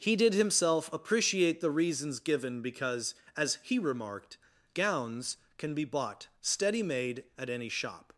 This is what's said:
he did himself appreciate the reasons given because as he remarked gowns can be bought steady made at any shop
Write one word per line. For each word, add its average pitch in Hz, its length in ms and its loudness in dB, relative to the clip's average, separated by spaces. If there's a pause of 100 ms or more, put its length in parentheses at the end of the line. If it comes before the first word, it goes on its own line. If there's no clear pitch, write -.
he 220 140 4
did 220 180 6
himself 175 600 4
appreciate 180 640 2
the 165 120 2
reasons 147 500 0
given 127 400 -2
because 123 540 -4 (200)
as 147 280 0
he 254 160 0
remarked 117 580 -4 (360)
gowns 127 640 -2 (220)
can 156 180 -4
be 151 80 -2
bought 127 460 -4 (120)
steady 208 420 0
made 127 420 -2 (120)
at 131 120 -6
any 120 180 -4
shop 101 400 -8 (100)